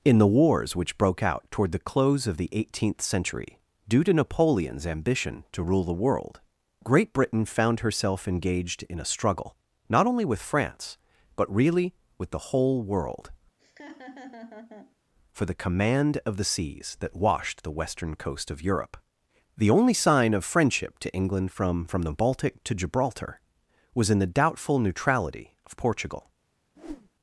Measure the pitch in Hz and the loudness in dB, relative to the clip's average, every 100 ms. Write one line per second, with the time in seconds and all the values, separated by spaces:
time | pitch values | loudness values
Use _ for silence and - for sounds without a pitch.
0 | 151 113 104 117 160 92 57 87 85 - | 6 8 8 6 6 4 0 -4 -6 2
1 | 98 87 98 67 _ - 95 87 - 139 | 0 2 -2 -2 _ -2 -2 -2 -4 0
2 | 135 143 117 80 87 104 - - 107 - | 2 2 -2 -4 -4 -4 -6 -2 -2 -2
3 | - 98 90 60 - _ _ _ - 120 | -4 -2 -2 -6 -12 _ _ _ 0 2
4 | 175 160 127 - 160 113 71 64 82 80 | 4 2 2 2 2 2 0 -6 -6 -4
5 | 95 131 - 58 - - 85 95 87 85 | -2 -2 -4 -8 -12 -6 0 0 0 0
6 | 123 82 50 - _ _ _ _ - 139 | 0 0 -4 -18 _ _ _ _ 2 2
7 | 220 - 131 110 107 - 113 117 113 - | 4 0 0 0 0 2 2 2 -2 0
8 | 101 95 - 90 92 90 87 - - 85 | -2 -2 -2 -2 0 -2 -4 -8 -10 -8
9 | 71 - 110 80 - _ _ _ _ 117 | -6 -2 0 -2 -8 _ _ _ _ 2
10 | 220 247 185 104 - 151 95 - - - | 4 0 0 -2 -2 -2 -2 -6 -16 -16
11 | _ _ _ - 101 98 143 175 180 _ | _ _ _ -4 0 2 2 2 -2 _
12 | _ _ 90 78 - 131 131 131 101 98 | _ _ -8 -8 -2 0 2 0 -2 -2
13 | 67 50 - - _ _ _ - 294 - | -2 -8 -16 -20 _ _ _ -20 -20 -18
14 | 262 269 262 233 226 214 226 214 - _ | -18 -18 -18 -16 -18 -18 -18 -20 -20 _
15 | _ _ _ - - 87 95 90 107 135 | _ _ _ -8 -8 -4 -2 2 2 2
16 | 147 143 - 98 98 - 78 - - - | 2 0 -4 -4 -2 -2 -4 -8 -16 -10
17 | - 82 107 78 - - 80 76 80 - | -10 0 0 0 -4 -10 -8 -6 -6 -6
18 | 82 78 - 69 - 71 85 90 - - | -8 -6 -8 -8 -8 -6 -2 -2 -4 -14
19 | _ _ _ _ _ - 107 156 247 220 | _ _ _ _ _ 0 4 6 4 4
20 | 180 143 113 104 - 175 139 - - _ | 4 4 4 2 2 2 4 2 -6 _
21 | - 90 95 95 92 - 95 87 85 87 | -8 -2 0 0 -2 -2 0 0 -2 -2
22 | 82 71 117 131 143 - - 104 87 127 | -2 0 0 0 -4 -4 -8 -4 -2 -2
23 | 131 - - - _ _ _ _ _ 127 | -2 -4 -12 -14 _ _ _ _ _ -2
24 | 104 104 92 110 156 - - 139 104 85 | 4 4 4 2 2 0 0 2 2 0
25 | - 131 80 55 - _ _ - 123 107 | 0 0 -2 -8 -18 _ _ -4 -2 -2
26 | - - _ _ _ _ _ _ - 262 | -6 -10 _ _ _ _ _ _ -16 -16
27 | 208 _ | _ _